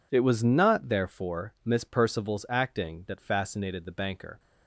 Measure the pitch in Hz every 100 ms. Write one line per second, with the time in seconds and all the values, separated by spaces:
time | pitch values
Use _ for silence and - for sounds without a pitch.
0 | _ 127 131 117 117 135 202 220 131 104
1 | 92 - 90 85 95 _ 113 117 - 123
2 | 113 - 104 104 - 123 131 - 82 82
3 | 90 95 - 101 98 107 98 92 85 87
4 | 95 92 78 76 _ _